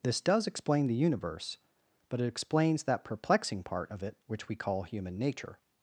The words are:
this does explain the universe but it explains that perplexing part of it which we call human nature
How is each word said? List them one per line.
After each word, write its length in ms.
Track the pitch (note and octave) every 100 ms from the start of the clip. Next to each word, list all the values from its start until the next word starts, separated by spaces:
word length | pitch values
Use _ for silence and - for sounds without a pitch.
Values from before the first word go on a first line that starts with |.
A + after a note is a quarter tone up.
this 180 | C3 -
does 260 | - G#3+ G#3
explain 400 | - - D3 C#3
the 80 |
universe 640 | A#2 E3 A#2+ E2+ D#2+ - - _ _ _ _ _
but 100 | A#2+
it 60 |
explains 580 | B2 - - D#3 D#3+ D#3
that 200 | - A#2+
perplexing 600 | - G#2+ - G#3 - G2
part 280 | - F2+ E2+
of 100 | G2
it 160 | G2 - -
which 220 | A2 -
we 60 |
call 280 | G#2+ - F#2+
human 360 | G2 G#2+ F#2 F2+
nature 400 | C#3 B2+ F2+ - _ _